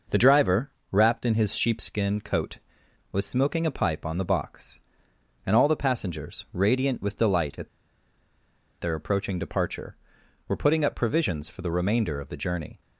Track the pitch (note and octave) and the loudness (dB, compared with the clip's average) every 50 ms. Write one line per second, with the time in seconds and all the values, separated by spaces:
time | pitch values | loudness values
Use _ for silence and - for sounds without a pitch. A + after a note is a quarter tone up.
0 | _ - - G#2+ G#2+ C3 C#3 D3 C3+ F#2 F2+ G#2+ C#3 - _ _ _ _ - G2 | _ -2 -2 4 4 6 6 6 4 4 2 2 0 -4 _ _ _ _ 2 4
1 | G#2+ A2+ B2 - - A#2+ A2 A2+ A2 G2+ - - - A#2 A2+ A2+ - - - G#2 | 4 4 2 0 0 0 2 2 0 0 0 -2 0 0 0 -2 -6 -6 -4 -2
2 | G2+ G2 G2+ G#2 - - - E2+ D#2 - - - _ _ _ _ _ _ _ _ | -2 0 -2 -4 -2 -2 -2 -2 -2 -4 -10 -18 _ _ _ _ _ _ _ _
3 | _ _ - G2 G#2 - - B2+ C3+ - - E3 E3 D#3+ - - A2+ E2+ D#2+ - | _ _ -2 -2 -2 0 0 0 0 2 0 0 -2 -2 0 0 0 0 0 -2
4 | - D#2+ D#2+ F2+ F#2 F2 F#2+ E2 - - - - - - - - _ _ _ _ | -4 -4 -2 -2 0 0 0 0 0 -6 -14 -16 -14 -14 -16 -18 _ _ _ _
5 | _ _ _ _ _ _ _ _ _ F#2+ G2+ A#2 C3+ D3 D#3 - - C3+ B2+ - | _ _ _ _ _ _ _ _ _ 2 4 4 4 4 2 0 0 -2 -2 0
6 | - F#2 D#2+ D#2 D2 - - - - _ - F2+ F#2+ G#2 B2+ B2 C3 C#3 B2+ - | -4 -6 -6 -6 -8 -10 -12 -14 -16 _ -2 0 2 2 2 2 0 -2 -2 -2
7 | F#2+ G2+ - - A#2 G#2 F#2+ F2 D#2+ D2 - - E2+ _ _ _ _ _ _ _ | -4 -6 0 0 0 2 2 2 0 -2 -4 -10 -12 _ _ _ _ _ _ _
8 | _ _ _ _ _ _ _ _ _ _ _ _ _ _ _ _ - E2+ D#2+ D#2 | _ _ _ _ _ _ _ _ _ _ _ _ _ _ _ _ -4 -2 -2 -4
9 | - - G2+ G2 - - F#2 F2 F2 - - G2 F2+ F2 - - - - - _ | -2 0 0 0 0 -2 -2 -2 -4 -2 0 0 0 0 -2 -10 -10 -12 -14 _
10 | _ _ _ _ _ _ _ _ _ - G2 - - D3 D#3 D#3+ D3+ C3 - - | _ _ _ _ _ _ _ _ _ -4 -4 0 2 2 2 2 0 -2 0 0
11 | B2+ A2 B2 E3+ D#3 - E2 D2+ D2 - - - E2 F2 E2 F2 F2 G2+ A2 A#2+ | -2 0 0 0 0 0 -2 -4 -6 -8 -10 -6 -4 -2 0 0 2 2 2 2
12 | G#2+ E2+ D2+ C#2+ C#2+ - D#2 D2 - F#2 F2+ F2 D2+ D2+ - - _ _ _ | 0 0 -2 -4 -4 -6 -8 -4 -2 -2 -2 -2 -4 -8 -12 -18 _ _ _